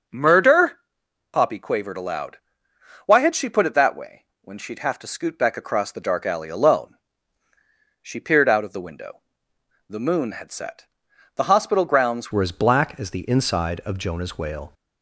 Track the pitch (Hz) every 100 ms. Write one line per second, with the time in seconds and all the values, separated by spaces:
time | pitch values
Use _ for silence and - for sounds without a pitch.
0 | _ 120 147 180 254 330 339 - _ _
1 | _ _ _ 156 120 104 - 113 98 92
2 | 92 80 69 - _ _ _ _ _ -
3 | - 220 302 - 247 214 165 143 135 73
4 | 64 _ _ _ - 101 - 117 143 -
5 | - - 165 156 120 - - 110 101 -
6 | 95 87 98 85 80 87 147 95 60 _
7 | _ _ _ _ _ _ _ _ _ _
8 | - 117 - 151 127 107 104 98 87 71
9 | 50 - _ _ _ _ _ _ _ 107
10 | 127 175 117 92 80 - - - _ _
11 | _ _ _ - 135 202 - 190 170 139
12 | 123 120 - 104 92 - 110 127 156 -
13 | 104 92 87 127 - 87 82 85 - 95
14 | 95 85 87 - 78 76 73 _ _ _